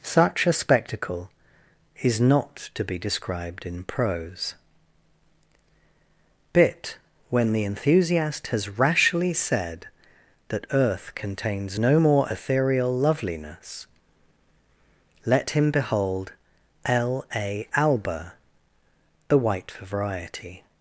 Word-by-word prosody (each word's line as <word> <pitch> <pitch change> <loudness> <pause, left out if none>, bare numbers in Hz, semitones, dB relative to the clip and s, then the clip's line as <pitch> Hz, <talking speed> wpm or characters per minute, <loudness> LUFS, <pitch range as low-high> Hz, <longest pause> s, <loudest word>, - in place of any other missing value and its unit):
Such 170 +1 +3
a 170 - +6
spectacle 110 - 0 0.7
is 120 -3 +2
not 130 +2 +2
to - - -3
be 90 - -5
described 90 -1 -5
in 90 0 -8
prose. 85 -2 -4 2.0
Bit - - +3 0.3
when 120 -3 +2
the 110 -1 +1
enthusiast 155 - +2
has 105 -3 -4
rashly 170 +6 +4
said 85 - -2 0.6
that - - -5
earth 135 -4 +1
contains 100 0 -5
no 125 +8 +5
more 150 -4 +5
ethereal 130 -1 0
loveliness, 100 - -3 1.4
let - - +2
him 150 0 +3
behold 100 -10 -1 0.5
L. 125 +1 0
a. 105 0 -4
alba, 145 -7 0 0.9
the 145 - +6
white 105 -7 -2
variety. 95 -2 -8
110 Hz, 95 wpm, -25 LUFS, 95-140 Hz, 2.0 s, a